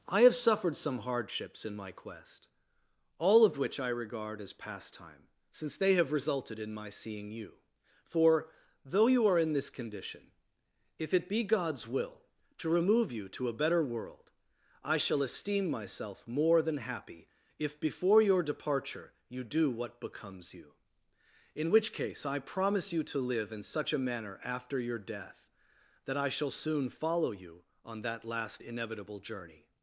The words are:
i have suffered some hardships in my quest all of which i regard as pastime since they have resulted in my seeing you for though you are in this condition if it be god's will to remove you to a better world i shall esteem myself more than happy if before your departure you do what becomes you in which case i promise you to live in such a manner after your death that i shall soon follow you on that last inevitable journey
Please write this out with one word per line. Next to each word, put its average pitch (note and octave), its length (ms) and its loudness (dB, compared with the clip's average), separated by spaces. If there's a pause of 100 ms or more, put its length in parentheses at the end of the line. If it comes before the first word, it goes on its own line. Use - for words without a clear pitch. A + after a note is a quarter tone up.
i G3 160 2
have A#3+ 120 10
suffered G#3 400 4
some C3 240 0
hardships A2+ 640 -4
in G#2 120 -6
my G2 160 -10
quest - 560 -14 (680)
all G#3+ 280 8
of E3+ 120 2
which C3+ 220 -2
i C3 80 -2
regard A2 540 -6
as G2 100 -8
pastime E2+ 760 -12 (260)
since D3+ 240 -4
they F#3+ 180 4
have D3+ 180 2
resulted C#3 460 -2
in G#2+ 140 -6
my G#2+ 160 -8
seeing G#2 400 -8
you G#2+ 260 -10 (500)
for D#3+ 440 4 (360)
though F#3 220 4
you B3 200 6
are F#3 100 4
in D#3+ 160 2
this C#3+ 160 0
condition G2+ 640 -10 (680)
if D#3 160 -2
it F3+ 160 0
be A3 140 0
god's F3 440 0
will A#2 360 -4 (340)
to E3 120 -4
remove F3+ 420 4
you G#2+ 180 -6
to B2+ 200 -2
a A2+ 40 -4
better D#3+ 300 2
world G#2+ 480 -6 (520)
i D3 140 0
shall C#3+ 240 2
esteem G3 480 0
myself A2 580 -4
more D#3+ 340 4
than D3+ 160 -2
happy A2 500 -8 (320)
if D3+ 200 -4
before F#3 420 4
your F#3+ 220 4
departure C#3 680 -4 (140)
you B2+ 160 -8
do D3+ 260 2
what A#2 320 -6
becomes F#2+ 520 -10
you D2+ 200 -16 (800)
in D#3 160 -4
which G#3+ 240 6
case A2 320 -4
i C#3+ 140 -2
promise F#3+ 520 -2
you E3 120 0
to - 160 -4
live A#2+ 320 -2
in G#2+ 120 -8
such D3+ 300 0
a C#3+ 60 0
manner A#2 440 -4
after B2+ 360 -4
your A#2+ 200 -4
death G2 520 -12 (540)
that C3+ 120 -2
i C#3 120 0
shall C#3 220 0
soon D3 380 0
follow D#3+ 420 0
you F2+ 340 -12 (200)
on A2+ 160 -8
that A2+ 240 -6
last A2+ 380 -4
inevitable G#2+ 580 -8
journey F#2+ 500 -12 (140)